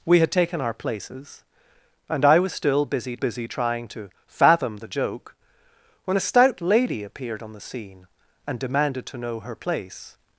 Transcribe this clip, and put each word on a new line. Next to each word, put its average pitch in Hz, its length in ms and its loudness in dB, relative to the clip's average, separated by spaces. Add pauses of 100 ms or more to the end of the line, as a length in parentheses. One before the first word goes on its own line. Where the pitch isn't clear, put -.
We 170 140 6
had 160 120 4
taken 175 300 0
our 117 120 -2
places, 131 680 -8 (640)
and 143 160 0
I 151 140 8
was 185 140 -2
still 147 340 0
busy 123 320 -4
busy 120 340 -4
trying 120 420 -4
to 104 200 -12 (180)
fathom 139 500 4
the 107 100 -12
joke, 117 480 -4 (720)
when 185 120 0
a 185 40 2
stout - 400 4
lady 180 420 0
appeared 110 380 -8
on 110 120 -12
the 107 60 -14
scene, 98 480 -12 (400)
and 127 120 -4
demanded 131 480 0
to - 100 -12
know 120 240 -6
her 113 140 -8
place. 113 600 -8 (240)